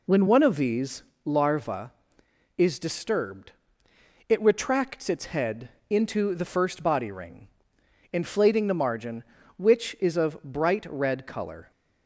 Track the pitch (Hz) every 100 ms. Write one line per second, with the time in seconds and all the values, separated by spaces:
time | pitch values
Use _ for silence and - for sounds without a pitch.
0 | - 196 190 247 302 147 131 117 135 -
1 | _ _ - 147 147 151 120 95 117 _
2 | _ _ _ _ _ - 175 143 160 -
3 | - 208 101 95 - _ _ _ _ _
4 | _ _ _ 220 214 208 - 262 262 -
5 | - 170 - 160 117 110 123 _ _ 214
6 | 220 214 202 175 180 180 185 - 160 143
7 | 113 95 85 - 104 _ _ _ _ _
8 | _ 175 170 202 208 220 202 175 131 113
9 | 117 113 - _ _ - 196 233 - -
10 | 180 165 160 151 139 135 165 202 175 139
11 | 135 131 131 123 87 82 - _ _ _